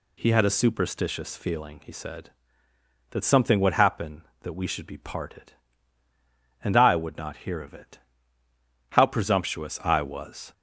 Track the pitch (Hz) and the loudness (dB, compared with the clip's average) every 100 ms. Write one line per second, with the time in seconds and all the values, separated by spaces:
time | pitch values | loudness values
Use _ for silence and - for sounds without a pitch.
0 | _ _ 117 113 101 - 120 - 90 - | _ _ 2 4 2 2 0 2 -4 -2
1 | 87 - 78 - 92 80 76 76 - - | -4 -4 -10 -8 -6 -6 -8 -14 -16 -12
2 | 82 82 - _ _ _ _ _ _ _ | -12 -12 -16 _ _ _ _ _ _ _
3 | _ - - 135 120 107 95 90 101 - | _ -6 2 2 4 4 4 4 2 2
4 | 80 78 _ _ 90 82 90 - 82 76 | -10 -10 _ _ -10 -6 -6 -6 -12 -14
5 | - 85 76 - - _ _ _ _ _ | -8 -8 -8 -12 -20 _ _ _ _ _
6 | _ _ _ _ _ _ 107 107 123 87 | _ _ _ _ _ _ 2 6 6 4
7 | 80 73 78 73 - 85 71 73 - - | -2 -8 -12 -10 -8 -8 -8 -16 -20 -20
8 | _ _ _ _ _ _ _ _ _ - | _ _ _ _ _ _ _ _ _ 4
9 | 135 120 98 95 - - 76 - 85 80 | 4 2 0 0 0 -8 -10 -6 0 0
10 | 69 71 78 - - _ | 0 -8 -12 -16 -20 _